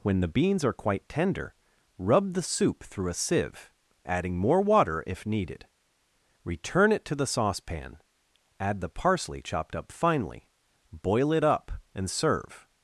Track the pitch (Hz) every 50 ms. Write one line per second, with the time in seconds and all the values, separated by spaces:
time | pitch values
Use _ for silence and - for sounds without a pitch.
0 | _ 104 95 92 92 85 - 123 165 190 196 190 147 120 - - - 107 98 92
1 | _ _ - 143 175 196 143 - 69 - _ _ _ _ _ _ _ _ _ -
2 | 90 98 131 202 202 196 175 185 - - - - 196 139 87 _ - - - -
3 | 92 87 85 - - - 175 139 80 64 - - - - _ _ _ _ _ _
4 | _ - 90 90 87 90 90 87 92 117 160 190 202 202 214 208 156 90 78 82
5 | - - 92 - - 104 107 107 92 - - - - _ _ _ _ _ _ _
6 | _ _ _ _ _ _ _ _ _ - 87 82 - - - 170 202 214 214 -
7 | _ - 156 139 139 - - 127 110 101 92 - _ - 85 78 65 65 71 76
8 | _ _ _ _ _ _ _ _ _ _ _ _ 95 101 104 98 87 82 _ -
9 | - 175 190 170 - - 71 69 - - - 80 80 _ - 82 - - - -
10 | - 170 160 143 101 67 57 - _ _ _ _ _ _ _ _ _ _ - 80
11 | - 92 104 120 139 151 160 160 156 151 120 - _ - - - - _ _ -
12 | 95 92 - - - 156 110 73 - - - - - _ _ _